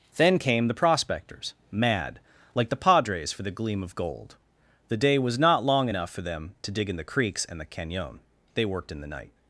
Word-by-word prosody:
"Then 180 +4 +6
came 120 -4 +2
the 120 - 0
prospectors, 165 -4 0 0.2
mad, 105 - 0 0.4
like 120 -2 +1
the 140 - -2
padres 110 - +4
for - - -11
the 100 - -5
gleam 105 0 -4
of 90 0 -12
gold. 85 -6 -8 0.5
The 115 - -1
day 140 +4 +4
was 120 -2 0
not 165 0 +5
long 135 -2 +3
enough 95 -6 -3
for 100 - -9
them 85 +1 -8
to 105 - -6
dig 105 0 -3
in 100 - -4
the 80 - -9
creeks - - -1
and 85 -2 -13
the 80 - -10
cañon; 85 +2 -8 0.4
they 115 - +2
worked 95 -4 -6
in 75 - -11
the 75 - -12
night. 75 -3 -12
105 Hz, 215 wpm, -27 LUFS, 85-125 Hz, 0.5 s, Then